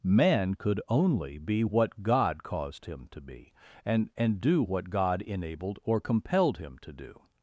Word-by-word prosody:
Man 95 - +4
could 105 +1 -2
only 120 - +1
be 105 +9 -1
what 115 0 +1
God 115 +4 +2
caused 70 -1 -8
him - - -11
to 75 - -15
be, 65 -3 -18 0.3
and 110 0 +1
and 110 -4 0
do 155 - +3
what 95 -3 -4
God 95 -1 0
enabled 95 -2 -7
or 110 -1 +1
compelled 140 - +1
him 70 -7 -13
to 80 - -15
do. 70 0 -16
100 Hz, 170 wpm, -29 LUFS, 90-115 Hz, 0.3 s, Man